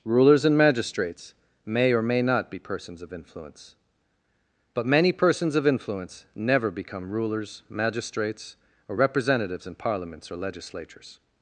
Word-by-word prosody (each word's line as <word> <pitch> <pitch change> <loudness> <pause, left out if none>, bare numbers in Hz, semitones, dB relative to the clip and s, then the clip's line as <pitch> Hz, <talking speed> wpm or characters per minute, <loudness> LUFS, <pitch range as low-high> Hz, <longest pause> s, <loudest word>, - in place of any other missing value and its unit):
Rulers 130 +6 +6
and 150 -1 +5
magistrates 120 - +1 0.3
may 120 +3 +2
or 115 - +3
may 120 +2 +1
not 125 -1 0
be - - -10
persons 85 0 -10
of 90 0 -15
influence; 85 -3 -16 1.0
but 120 -1 -3
many 155 +7 +5
persons 170 -3 +1
of 150 -1 +3
influence 105 -9 -3
never 115 0 +1
become 95 -1 -10
rulers, 110 0 -5
magistrates, 110 0 -4 0.3
or - - -8
representatives 130 -8 0
in - - -11
parliaments 85 -2 -6
or - - -9
legislatures. 90 -1 -11
115 Hz, 135 wpm, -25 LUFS, 100-135 Hz, 1.0 s, Rulers